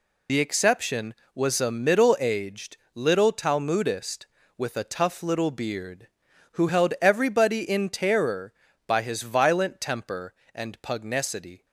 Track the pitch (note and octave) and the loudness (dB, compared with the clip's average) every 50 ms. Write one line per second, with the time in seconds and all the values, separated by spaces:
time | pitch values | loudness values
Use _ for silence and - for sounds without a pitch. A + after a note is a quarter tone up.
0 | _ _ _ _ _ - C3+ C#3 D3 C#3+ - - - G#3 B3 - - - C3+ A#2 | _ _ _ _ _ -2 0 0 0 0 -2 2 2 2 2 2 -2 -6 -6 -6
1 | A2 A2 A2 _ _ _ _ C3 C3 C3+ B2 - C3 A#2+ A#2 A#2 A#2+ D3 F3 G3 | -6 -8 -14 _ _ _ _ -2 -2 -2 0 0 0 -2 -2 0 2 2 4 6
2 | A#3 B3 A3+ - C3+ A#2+ A2 G2+ G2+ G2 G2 G#2 - - - _ _ _ _ A#2 | 6 6 6 4 2 0 0 -2 -4 -8 -12 -14 -18 -18 -20 _ _ _ _ -2
3 | B2+ D3+ F3 F#3+ G#3 A3 G#3+ - - D#3+ C#3+ D3 C#3+ D3 E3 G#3 G#3 C3+ G2 F#2 | 2 2 4 4 4 2 2 0 -2 0 0 0 0 -2 -2 0 0 -2 -2 -4
4 | - - - - - _ _ _ _ _ _ - B2 A#2+ - A2+ G#2+ _ - - | -6 -10 -12 -12 -16 _ _ _ _ _ _ -6 -6 -4 -4 -6 -8 _ -2 -2
5 | E3+ F3+ - - F3 E3+ E3 D#3+ E3 D#3 C3+ A#2 A#2 A2 G#2 F#2+ F#2 F#2 F2+ F#2+ | -2 -2 -2 -6 -4 -2 0 0 0 -2 -2 -4 -6 -4 -4 -6 -8 -10 -16 -18
6 | A2 _ _ _ _ _ _ _ _ _ _ - E3+ E3 F3 F3+ F3 F3 - - | -20 _ _ _ _ _ _ _ _ _ _ 0 0 2 4 2 2 2 0 2
7 | F3 F#3+ G#3 A3 C4 C4+ G3+ A#3 A3 G#3+ A3 A3+ - - G3 G3+ G3 F#3+ - - | 4 4 4 4 0 0 4 4 4 4 2 -2 -2 -2 -2 -2 -2 -4 -4 -2
8 | F#3 F#3+ A3 A3 E3+ B2 G2+ F#2 F#2 G#2 _ _ _ _ _ _ _ - A2+ A2+ | -2 0 0 0 0 -2 -4 -6 -10 -14 _ _ _ _ _ _ _ -2 0 0
9 | A2+ B2 A#2 G#2+ A#2+ A#2 A2 B2+ C3 D3+ E3+ F3+ F#3+ F#3 - _ - - B2+ A#2 | 0 -2 -6 -6 -8 0 2 4 6 6 4 4 0 -2 -4 _ -6 -6 -6 -6
10 | - - G2+ F2+ F2+ F2+ _ _ _ _ _ - A2+ A2+ G#2 _ - - B2 A2+ | -6 -8 -8 -8 -8 -12 _ _ _ _ _ -10 -10 -10 -10 _ -8 -6 -6 -6
11 | G#2+ A2 A#2+ C3+ C3+ - - G2+ F2 F2+ F2+ _ _ _ | -6 -4 -4 -4 -4 -4 -8 -10 -12 -14 -20 _ _ _